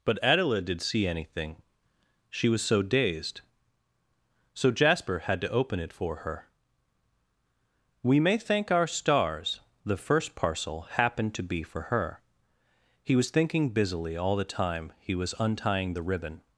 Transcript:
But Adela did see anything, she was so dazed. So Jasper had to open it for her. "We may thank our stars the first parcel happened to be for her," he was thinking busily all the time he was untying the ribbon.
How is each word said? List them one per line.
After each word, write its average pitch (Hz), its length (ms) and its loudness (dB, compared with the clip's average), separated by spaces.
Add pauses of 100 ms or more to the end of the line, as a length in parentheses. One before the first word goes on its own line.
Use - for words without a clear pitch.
But 107 200 0
Adela 135 380 4
did 87 200 -4
see 107 240 0
anything, 80 560 -4 (680)
she - 200 0
was 113 120 2
so 104 200 4
dazed. 98 600 -2 (1120)
So - 180 2
Jasper 147 480 2
had 92 220 -2
to 101 80 -4
open 117 300 0
it 80 140 -6
for 80 240 -4
her. - 320 -8 (1500)
"We 131 160 6
may 180 180 4
thank 208 340 -2
our 170 160 4
stars 87 760 0 (240)
the 101 120 0
first - 380 -2
parcel 80 480 -4
happened 120 520 0
to 104 80 -6
be 87 200 -4
for 80 200 -10
her," 101 400 -4 (800)
he 131 140 2
was 123 140 4
thinking 160 400 2
busily 90 460 0
all 95 200 0
the 98 80 0
time 82 540 -4
he - 160 -6
was 90 240 -4
untying 101 560 -2
the 85 80 -6
ribbon. 82 400 -6 (140)